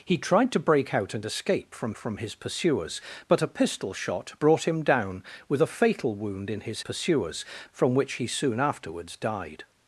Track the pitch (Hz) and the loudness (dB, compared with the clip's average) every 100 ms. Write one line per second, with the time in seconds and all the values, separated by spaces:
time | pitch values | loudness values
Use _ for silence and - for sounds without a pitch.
0 | - 165 - 185 262 185 151 147 - 143 | 0 0 4 4 6 2 4 4 4 -2
1 | 123 110 107 - - 165 - - 120 208 | -2 -4 -6 -4 -2 -2 -4 -6 -6 -4
2 | 123 98 110 - - - 175 120 80 - | -6 -6 -8 -8 -8 0 2 2 -2 -8
3 | - - - 175 156 - 262 - 104 95 | -12 -16 2 4 4 0 0 0 -6 -4
4 | - 90 - - 147 156 - 160 151 131 | -4 -4 -6 2 4 6 2 0 2 2
5 | 98 95 - - - 139 151 - 233 - | 0 -8 -12 -20 -4 0 0 2 2 2
6 | 120 101 104 98 101 104 - 104 - - | -2 -4 -6 -6 -6 -6 -6 -8 -8 -4
7 | - 147 85 - - - - - 143 127 | 0 2 0 -6 -12 -14 -16 0 4 4
8 | 135 - 117 - 143 110 143 - - 85 | 0 -4 -4 -2 -2 0 -2 -2 -10 -10
9 | 82 - 117 104 82 78 - _ | -12 -6 -6 -4 -8 -14 -20 _